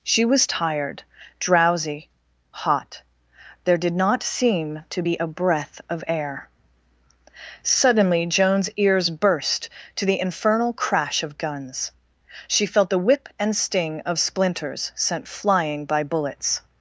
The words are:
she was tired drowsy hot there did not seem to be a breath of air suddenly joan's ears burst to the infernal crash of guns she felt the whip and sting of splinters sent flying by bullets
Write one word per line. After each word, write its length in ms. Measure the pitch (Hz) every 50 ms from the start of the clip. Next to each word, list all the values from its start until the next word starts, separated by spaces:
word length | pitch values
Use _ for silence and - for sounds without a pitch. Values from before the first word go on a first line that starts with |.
| _
she 220 | - - 220 233
was 220 | 233 269 269 -
tired 560 | - - - 170 160 156 147 143 139 - - - _ _ - - - _ _
drowsy 680 | - 180 180 170 165 170 175 170 156 156 147 151 - _ _ _ _ _ _ _ _ _
hot 540 | - - - 165 147 139 - _ - - _ _ _ _ _ _ _ - - - - _ _
there 120 | 180 175
did 160 | 170 175 175 170
not 300 | 180 190 196 233 247 -
seem 600 | - - - 254 240 208 170 160 151 151 156 160 _
to 140 | - 185
be 160 | 165 170 170
a 100 | - 165
breath 540 | 165 151 - 180 185 170 151 139 - - - - -
of 160 | 170 165 -
air 420 | - 165 160 147 143 139 135 - _ _ _ _ _ _ _ _ _ _ _ _ _ _ _ _ - _ - - - - -
suddenly 640 | _ - - - - 254 233 214 202 180 175 170 170
joan's 420 | 170 - - 190 190 196 196 190 180 -
ears 320 | - 202 196 190 185 180 180
burst 600 | 165 156 - 202 175 143 - - - - - - - - - - _
to 100 | - 202
the 140 | 190 196 -
infernal 540 | 190 185 170 - - 214 214 226 233 240 233
crash 480 | - - - 202 170 147 143 - -
of 160 | - 151 147 -
guns 520 | 165 151 147 143 135 127 131 - - - _ _ _ _ _ _ _ _ - - -
she 200 | - - - 208
felt 240 | 185 - 214 196 180
the 80 | 196 180
whip 280 | 180 214 277 277 _ - _ -
and 180 | 208 214 214
sting 440 | - - - - 190 165 160 156 156
of 180 | - - 175 165
splinters 760 | - - _ 185 190 185 175 - 156 139 135 - - - _
sent 320 | - - - 175 165 -
flying 600 | - - - - 202 196 185 160 151 147 147 147
by 160 | 143 151 151
bullets 580 | 151 143 170 160 147 139 - _ - - - - _ _ _ _